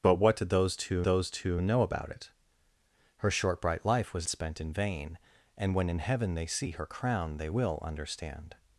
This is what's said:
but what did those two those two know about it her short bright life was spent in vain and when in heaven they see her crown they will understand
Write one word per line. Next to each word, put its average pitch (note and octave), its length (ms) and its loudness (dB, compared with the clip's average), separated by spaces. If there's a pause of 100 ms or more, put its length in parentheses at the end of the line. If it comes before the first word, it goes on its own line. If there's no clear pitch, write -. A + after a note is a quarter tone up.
but F#2 140 8
what G#2+ 200 6
did F#2 140 -4
those F#2 260 4
two F2+ 320 0
those F#2 260 4
two F2+ 320 -2
know A2 220 2
about - 280 -2
it - 200 -14 (840)
her G2+ 140 0
short F2+ 300 0
bright E2 240 -2
life A2+ 280 0
was E2 160 -4
spent D#2+ 320 -6
in D#2+ 120 -6
vain E2+ 460 -4 (400)
and F#2+ 160 0
when F#2 160 2
in F2 80 0
heaven G2+ 360 0
they E2 120 -4
see - 260 -6
her - 140 -8
crown F2 520 -4
they D#2 120 -4
will F#2+ 340 0
understand D2+ 760 -8 (220)